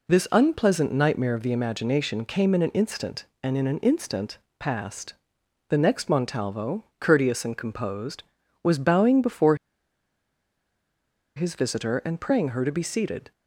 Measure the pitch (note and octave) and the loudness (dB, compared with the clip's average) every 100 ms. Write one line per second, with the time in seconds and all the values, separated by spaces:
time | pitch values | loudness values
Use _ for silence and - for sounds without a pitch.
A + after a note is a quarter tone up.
0 | - F#3 - G#3 D4+ D#4+ G#3 E3 C#3 C3 | 4 2 4 4 4 4 2 2 0 2
1 | D3 - B2+ A#2 B2 A#2+ A#2+ G#2+ A#2 C#3+ | 2 2 -2 -2 -2 -2 -2 -2 0 0
2 | C#3+ G#2+ A#2 F#3+ G3 F3+ E3 - G#3+ - | -2 -6 -4 0 2 2 2 0 -2 -4
3 | F#2 - - _ C3 C3+ C3 D3+ A#3 D#4+ | -8 -10 -16 _ -2 0 0 2 2 2
4 | - - G#3+ - _ _ D3+ A#2+ G2+ - | -2 -4 -4 -10 _ _ -4 -4 -6 -12
5 | - - _ _ _ _ _ D3 E3 - | -16 -18 _ _ _ _ _ 2 2 0
6 | - D3 B2 A#2+ G2+ G#2 A2 G3+ - _ | 0 0 0 -4 -6 -6 -6 -8 -10 _
7 | - D3+ C3 A#2 A#2 A2+ A2+ - G#2+ G2 | 4 4 4 0 -6 -6 -8 -6 -6 -6
8 | B2 - _ _ _ _ E3+ D3+ C3+ F3 | -10 -12 _ _ _ _ 0 2 2 4
9 | A3+ C4+ B3 - D#3 D3+ _ _ _ _ | 4 4 0 2 2 2 _ _ _ _
10 | _ _ _ _ _ _ _ _ _ _ | _ _ _ _ _ _ _ _ _ _
11 | _ _ _ C#3+ F3 - B2+ A2+ A2+ B2 | _ _ _ -6 -6 -2 -2 -2 -2 -2
12 | - E3 - C4+ D3+ A#2 B2+ D#3 E3 A3 | -4 -8 -2 0 0 -2 -2 -2 -4 -4
13 | G#3 - - _ | -4 -6 -10 _